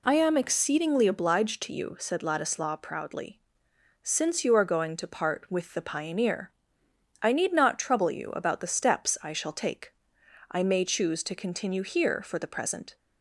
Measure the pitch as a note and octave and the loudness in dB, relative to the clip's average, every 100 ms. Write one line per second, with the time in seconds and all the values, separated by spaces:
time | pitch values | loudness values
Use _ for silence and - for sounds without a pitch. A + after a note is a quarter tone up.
0 | B3+ D4+ D#4+ D#4 - - - D4 E4 C#4+ | 4 4 4 2 2 0 2 2 2 4
1 | G#3 G3 E3+ F3 A3 - - - - - | 4 4 2 2 2 -4 -8 -6 -8 -8
2 | - F3 E3 D3+ D#3 - D#3 D#3 - D#3+ | -6 -4 -2 -2 -2 -4 -4 -6 -8 -8
3 | D3+ - - - _ _ _ _ _ _ | -8 -10 -10 -16 _ _ _ _ _ _
4 | - - D#4+ E4+ B3+ A3+ F#3 E3 D#3+ D#3+ | -4 0 0 0 4 4 4 0 -2 -6
5 | - - D#3+ D3 - F3+ - - - D3+ | -10 -4 -2 -2 -4 -4 -4 -8 -6 -8
6 | D#3 F3+ A#3 - F#3 _ _ _ _ _ | -4 0 0 0 -8 _ _ _ _ _
7 | _ _ A3 C#4 F#4 E4 C4 - - B3 | _ _ 2 2 2 4 4 2 0 2
8 | F3 - - - E3+ - F3 - B3+ - | 2 0 -8 -4 -2 -2 -4 0 2 2
9 | - - D#3 D#3 D3+ - F#3+ - - _ | 0 -4 -6 -6 -6 -4 -6 -6 -14 _
10 | _ _ _ - - F3+ F#3+ F#3+ F#3 - | _ _ _ -20 -6 0 2 2 2 0
11 | F3 D#3+ - F#3 F#3 F3 G3 F#3+ F#3+ E4+ | 0 0 -6 -6 -6 -4 -4 -4 -2 0
12 | E4 - - F3 E3+ - - - - _ | 0 0 -4 -6 -6 -6 -6 -6 -12 _
13 | _ _ | _ _